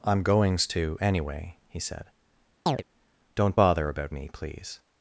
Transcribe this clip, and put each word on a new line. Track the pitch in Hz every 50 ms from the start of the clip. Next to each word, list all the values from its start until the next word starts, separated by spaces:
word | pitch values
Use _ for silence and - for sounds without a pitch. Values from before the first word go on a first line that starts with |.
| -
"I'm | 104 101 98 87
goings | 95 101 107 104 95 92 87 -
to, | - - 90 80 78 80 -
anyway," | 101 101 95 87 73 73 71 76 80 87 - _ _
he | _ - 85
said. | - - - - - _ _ _ _ _ _ _ _ _ _ _ _ 170 139 - - _ _ _ _ _ _ _ _ _ _
"Don't | - 104 101 90
bother | 110 101 90 85 80 76 73
about | 71 73 73 71
me, | 71 69 69 69
please." | - - 80 73 - - - - - - _ _ _ _